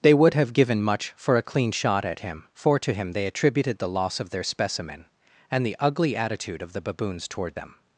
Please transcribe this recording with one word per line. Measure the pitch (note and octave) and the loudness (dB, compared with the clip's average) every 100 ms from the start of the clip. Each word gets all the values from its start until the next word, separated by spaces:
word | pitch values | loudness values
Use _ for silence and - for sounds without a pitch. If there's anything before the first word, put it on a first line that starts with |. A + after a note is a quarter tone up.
They | D3+ | 8
would | D3 D#3+ | 8 6
have | D3 B2 | 4 2
given | A#2+ B2 A2 | 4 4 4
much | G#2+ G#2 - | 0 -2 -4
for | - - B2 | -6 2 2
a | |
clean | - D3 A#2 | 2 -2 0
shot | - B2 G2+ | 0 0 0
at | G2 E2 | -2 -6
him, | F#2 D#2+ - | -8 -12 -16
for | - D3+ C#3+ | -2 2 2
to | - | 0
him | G2+ F#2+ | -4 -4
they | F#2 G2 | -4 -4
attributed | - D3+ C3 C3+ G#2+ | 0 0 2 -2 -4
the | F#2 | -4
loss | F#2 F#2 - | -2 -2 -4
of | G2 | -6
their | F#2+ | -6
specimen | - - G2+ - E2 D2+ E2 _ _ _ _ | -6 -4 -4 -4 -10 -14 -20 _ _ _ _
and | C3 | -2
the | A#2+ - | -2 0
ugly | C#3+ C#3+ E3 | -2 0 -2
attitude | A2 A2+ G#2+ - E2 | -2 -4 -6 -8 -8
of | F2 | -8
the | F#2 | -8
baboons | F2 F#2 G#2 F2+ - | -8 -6 -6 -6 -10
toward | - F2 | -8 -8
them. | - - - _ | -8 -14 -20 _